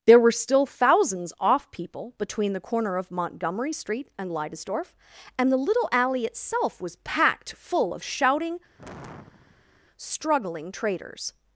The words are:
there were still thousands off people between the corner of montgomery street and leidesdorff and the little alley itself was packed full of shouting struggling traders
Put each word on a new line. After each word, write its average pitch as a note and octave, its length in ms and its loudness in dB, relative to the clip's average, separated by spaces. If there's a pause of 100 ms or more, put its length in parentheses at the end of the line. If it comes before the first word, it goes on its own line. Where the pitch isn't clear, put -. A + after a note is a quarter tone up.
there A#3 120 12
were A#3 120 6
still C4+ 340 2
thousands B3 720 2
off G#3 320 2
people F#3 460 -12
between G#3 360 -2
the F#3+ 60 -4
corner G#3+ 380 -4
of F#3 140 -6
montgomery F3 640 -4
street C4 460 -8
and F#3 140 -8
leidesdorff D#3+ 640 -6 (440)
and C4 140 2
the C4 60 4
little F#4 340 0
alley B3 340 0
itself - 560 -4
was F3+ 160 -8
packed - 560 -2
full C4 400 -2
of - 120 -10
shouting D4+ 560 0 (1400)
struggling F#3+ 760 -4
traders - 600 -4 (220)